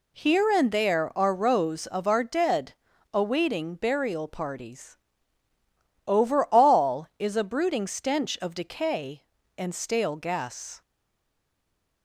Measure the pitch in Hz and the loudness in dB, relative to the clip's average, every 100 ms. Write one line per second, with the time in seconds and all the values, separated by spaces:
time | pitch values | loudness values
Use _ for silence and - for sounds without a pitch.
0 | _ - 302 349 427 392 247 208 214 165 | _ -4 0 2 4 4 2 2 2 2
1 | 160 - 196 185 226 240 160 160 - 185 | 0 0 0 2 2 2 0 -4 -6 -4
2 | 185 226 240 330 330 165 135 _ _ _ | 0 0 0 0 2 0 -4 _ _ _
3 | _ 208 208 277 330 190 160 170 226 285 | _ -2 0 0 0 -2 -6 -4 -2 -2
4 | 262 165 156 - 151 135 117 127 - _ | -2 -4 -6 -6 -8 -8 -12 -16 -20 _
5 | _ _ _ _ _ _ _ _ _ _ | _ _ _ _ _ _ _ _ _ _
6 | - 202 233 285 - 226 285 214 139 127 | 0 2 4 2 4 6 8 6 4 -2
7 | 165 _ 208 214 196 262 359 277 196 - | -10 _ -4 -2 -2 -2 -2 -2 -4 -6
8 | 262 302 254 - 180 170 170 - 320 202 | -2 -2 -2 -6 -8 -8 -10 -4 -2 -2
9 | 135 147 _ _ _ - 180 170 - 233 | -6 -12 _ _ _ -8 -8 -6 -4 -2
10 | 190 151 131 123 123 - - - _ _ | -2 -4 -4 -4 -6 -10 -16 -18 _ _
11 | _ _ _ _ _ _ _ _ _ _ | _ _ _ _ _ _ _ _ _ _